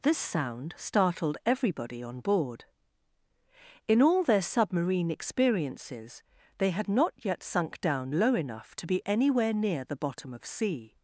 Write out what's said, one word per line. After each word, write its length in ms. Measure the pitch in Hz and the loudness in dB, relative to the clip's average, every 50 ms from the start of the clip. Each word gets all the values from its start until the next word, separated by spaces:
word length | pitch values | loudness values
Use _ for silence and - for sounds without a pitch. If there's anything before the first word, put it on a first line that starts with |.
| - | 2
This 140 | 277 330 | 2 0
sound 560 | - - - - 165 139 123 117 120 131 165 - | 0 -4 -2 -2 -2 -2 -2 -4 -6 -8 -8 -10
startled 600 | - - - - 220 190 180 170 - 175 151 151 - _ | -10 -14 0 2 4 4 4 2 0 -2 -2 -2 0 _
everybody 560 | - 254 - - 208 - - 120 117 123 120 | 0 0 2 0 0 0 -2 -8 -8 -8 -8
on 200 | 123 120 123 127 | -8 -8 -8 -6
board. 440 | - 196 208 190 147 127 117 - - _ _ _ _ _ _ _ _ _ _ _ _ _ _ _ _ _ _ - - - - - _ | 0 0 2 2 2 -2 -6 -12 -16 _ _ _ _ _ _ _ _ _ _ _ _ _ _ _ _ _ _ -20 -20 -20 -20 -12 _
In 140 | - 220 226 | 2 4 6
all 220 | 269 311 359 370 349 | 6 6 6 4 4
their 180 | 285 220 196 | 4 4 2
submarine 720 | 175 - - 247 220 170 185 170 170 180 185 185 175 165 | 2 0 0 0 0 2 2 0 0 2 0 0 0 0
experiences 1120 | 165 - - - - - 262 254 226 185 151 135 - - - - 135 117 110 117 - - _ _ _ _ _ _ _ | -2 -4 -8 -6 0 2 2 4 4 2 -2 -4 -6 -10 -12 -12 -12 -12 -12 -14 -16 -20 _ _ _ _ _ _ _
they 140 | - 196 196 | -2 0 0
had 160 | 165 185 - | 0 0 -2
not 260 | - 196 233 311 370 _ | 0 2 2 2 2 _
yet 260 | - - 214 180 - - | -6 -4 -4 -4 -4 -6
sunk 360 | - - 185 165 - - - | -4 -2 -2 -2 -2 -6 -4
down 300 | - 170 143 131 131 131 | -2 0 0 0 -2 -2
low 240 | 143 160 208 254 254 | -2 0 2 2 2
enough 420 | 196 147 127 113 110 - - - | 0 -2 -4 -8 -10 -12 -14 -14
to 100 | - - | -12 -4
be 160 | 156 185 180 - | -2 -2 -2 0
anywhere 460 | - 208 220 262 285 262 254 220 226 | -2 0 2 2 2 2 2 0 0
near 320 | 220 214 214 208 175 139 131 | 0 0 0 0 0 -2 -2
the 120 | - 147 | -6 -4
bottom 340 | - - 143 131 - - 135 | -4 -4 -4 -4 -6 -12 -12
of 140 | 123 117 - | -12 -12 -12
sea. 500 | - - - 220 208 170 123 110 110 _ _ | -14 -4 -2 -2 -2 -2 -4 -8 -14 _ _